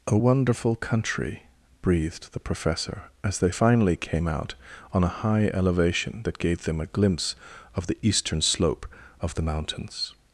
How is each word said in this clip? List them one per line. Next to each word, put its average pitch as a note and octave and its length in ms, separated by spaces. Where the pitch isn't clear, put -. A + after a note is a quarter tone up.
"A G#2 100
wonderful A#2+ 600
country," - 640
breathed E2 500
the - 60
Professor, - 720
as G2 160
they F#2 100
finally A2+ 480
came E2 320
out D2+ 260
on F2+ 120
a F2 120
high G#2+ 320
elevation F2+ 760
that - 140
gave E2+ 260
them D#2+ 160
a D#2+ 60
glimpse G2 500
of F2 100
the - 160
eastern F2+ 380
slope - 460
of - 140
the E2+ 80
mountains. D#2 720